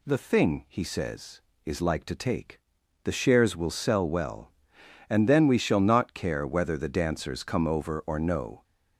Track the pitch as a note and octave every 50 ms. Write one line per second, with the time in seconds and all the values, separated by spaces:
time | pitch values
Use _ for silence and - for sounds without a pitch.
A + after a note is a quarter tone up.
0 | _ C#3 C#3+ B2 - - - A3 D#3 F2+ D2 C#2 - _ - - F2 - - F2
1 | C#2+ A#1 A1 - - - - - _ _ _ _ _ D#2 D2 - E2+ F2 D#2+ D2+
2 | - - E2+ - - C3 A2+ B1+ - - - _ _ _ _ _ _ _ _ _
3 | _ F#2 F2+ - - C#3 B2 A#2+ A#2 G2+ F2+ E2+ E2+ D#2 - - - - A2+ G2+
4 | F#2 D#2 D#2 F2 D#2+ B1+ G#1 G#1+ A1+ _ _ _ _ _ _ - - - - -
5 | - _ A2 G#2+ G#2+ G#2 C#3+ D#3 D#3+ C#3 B2+ A2 - - A2+ G2+ G2 G#2 A2+ A#2+
6 | B2 - _ - - F2+ D#2 C#2+ D2 C2+ D2 F2 F2 - D#2+ C#2 D2+ D2+ - F#2+
7 | E2+ D#2+ D2+ - - C#2+ C2 - - - - F2 E2 D#2 D#2+ D#2 C#2+ E2 D#2 D#2
8 | - - D#2 D2+ D#2+ F2 F2 D2 B1 G#1+ - - _ _ _ _ _ _ _